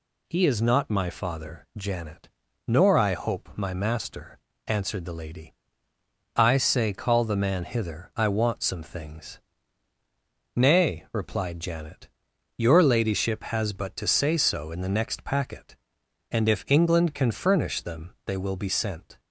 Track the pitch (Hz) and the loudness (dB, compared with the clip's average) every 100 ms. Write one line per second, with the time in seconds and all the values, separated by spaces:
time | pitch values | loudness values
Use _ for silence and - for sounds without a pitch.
0 | _ _ _ 180 175 110 117 127 143 104 | _ _ _ 2 2 4 4 2 2 0
1 | 87 - 92 82 80 80 - 104 95 90 | 0 -4 -6 -6 -10 -12 -14 -8 -4 -4
2 | 80 78 - _ _ _ - 120 202 156 | -8 -14 -20 _ _ _ 2 4 6 6
3 | 104 90 - 95 - - 98 92 104 117 | 4 2 -2 -4 -6 -6 -4 0 0 -2
4 | - - 78 - _ _ - 107 95 92 | -6 -10 -14 -20 _ _ -4 -2 -2 -6
5 | 87 82 80 80 78 _ _ _ _ _ | -6 -8 -8 -10 -14 _ _ _ _ _
6 | _ _ _ - 113 131 - 123 110 101 | _ _ _ 2 4 4 2 2 0 -2
7 | - 120 113 101 98 95 87 120 90 78 | 2 2 2 0 0 -2 -4 -4 -4 -8
8 | - - 107 101 120 110 - 82 80 85 | -10 -2 0 2 0 0 -4 -4 -8 -10
9 | 76 80 - - _ _ _ _ _ _ | -10 -12 -14 -18 _ _ _ _ _ _
10 | _ _ _ _ _ - 131 175 151 82 | _ _ _ _ _ 2 4 4 2 -2
11 | - 110 92 107 90 85 82 80 78 - | -6 -6 -4 -4 -4 -6 -8 -8 -10 -14
12 | - _ _ _ _ - 113 165 156 117 | -20 _ _ _ _ 0 4 6 6 4
13 | 110 104 - 110 - 113 107 98 95 - | 2 0 -2 -4 -4 -2 -2 -4 -8 -4
14 | 98 - 143 165 - 80 78 85 92 101 | -2 0 0 0 0 -2 -4 -4 0 0
15 | 113 - - 139 135 - - - _ _ | -2 -6 -2 -2 -2 -10 -16 -20 _ _
16 | _ _ _ 117 110 107 - 143 165 170 | _ _ _ 0 2 0 4 4 6 4
17 | 170 - 127 - 185 196 - - - 82 | 2 2 0 2 2 2 0 -4 -6 -10
18 | 87 _ - 98 98 95 98 - 107 82 | -12 _ -6 -4 -2 -4 -4 -2 -4 -8
19 | _ - _ | _ -20 _